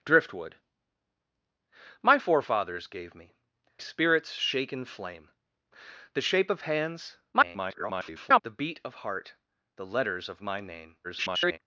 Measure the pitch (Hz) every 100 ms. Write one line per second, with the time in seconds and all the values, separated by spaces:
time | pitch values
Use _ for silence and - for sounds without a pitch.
0 | - 156 - 92 80 - _ _ _ _
1 | _ _ _ _ _ _ _ - - -
2 | 240 277 - 156 - 110 90 87 - 95
3 | 87 85 85 _ _ _ _ - - -
4 | 165 160 - - - 131 139 131 123 -
5 | 92 85 76 _ _ _ _ - - -
6 | - 180 - 185 190 185 - 151 156 165
7 | - - _ 226 87 87 95 - - 92
8 | 87 80 - 247 117 104 151 165 127 -
9 | 110 95 - - _ _ _ - 95 117
10 | 117 90 90 92 101 98 98 82 80 82
11 | - - - 90 175 80